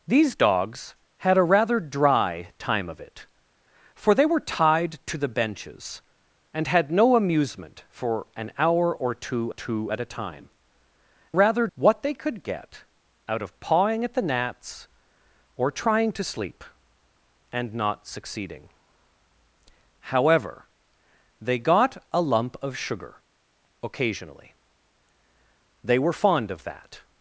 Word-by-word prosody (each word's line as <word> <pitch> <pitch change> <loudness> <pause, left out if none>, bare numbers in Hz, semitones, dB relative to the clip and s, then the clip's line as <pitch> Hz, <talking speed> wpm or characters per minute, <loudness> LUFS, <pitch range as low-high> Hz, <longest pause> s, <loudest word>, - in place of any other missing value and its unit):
These 280 +2 +5
dogs 95 +5 +1 0.2
had 185 0 +3
a 185 - +7
rather 220 +6 +4
dry 140 - +1
time 100 -5 -2
of 80 - -12
it; - - -18 0.7
for 210 -1 +3
they 280 - +6
were 320 0 +2
tied 160 - +2
to 160 - -5
the 140 -1 -1
benches 110 -5 -5 0.5
and 155 0 -3
had 170 -4 +3
no 225 +8 +6
amusement 165 - -1
for 115 -3 -4
an 110 0 -8
hour 170 +3 +3
or 125 -1 -2
two 115 -1 -5
two 110 -3 -5
at 110 - -3
a 120 - -7
time 95 -10 -10 0.8
rather 220 +6 +4
what 215 0 +4
they 285 +1 -2
could 305 +3 -6
get - - -10 0.4
out - - -3
of - - -11
pawing 210 +8 +2
at 240 0 -4
the 255 - 0
gnats, 125 - -4 0.7
or 125 +3 0
trying 220 - +1
to 195 - -5
sleep 105 - -7 0.9
and 120 -2 -4
not 105 -3 -3
succeeding. - - -10 1.4
However, 155 +5 +2 0.7
they 125 -1 -1
got 210 - +3
a 175 - +2
lump 125 -6 0
of 140 -2 -5
sugar - - -8 0.6
occasionally - - -5 1.3
they 125 +3 +3
were 165 +4 +1
fond 160 - +2
of 85 -4 -9
that. - - -13
155 Hz, 130 wpm, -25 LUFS, -, 1.4 s, a